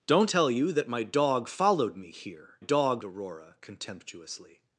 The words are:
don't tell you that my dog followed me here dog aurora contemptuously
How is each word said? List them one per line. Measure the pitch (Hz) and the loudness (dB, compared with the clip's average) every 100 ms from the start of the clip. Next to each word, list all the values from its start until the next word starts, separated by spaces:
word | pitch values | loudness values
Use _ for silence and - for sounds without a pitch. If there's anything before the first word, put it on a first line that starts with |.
| - | 4
don't | 160 | 4
tell | 214 180 147 | 6 4 2
you | 120 160 | 2 2
that | 147 120 | 0 -2
my | 120 | -4
dog | 107 143 143 131 113 | 0 2 2 2 -2
followed | - 196 180 110 90 | 2 2 4 0 -4
me | 87 | -16
here | - 104 80 - _ | -14 -14 -16 -20 _
dog | - 143 139 120 | 0 2 2 0
aurora | 107 92 95 80 80 _ | -6 -10 -10 -12 -18 _
contemptuously | - 98 - 90 - 87 80 - 90 - _ | -20 -14 -12 -12 -16 -18 -16 -16 -16 -20 _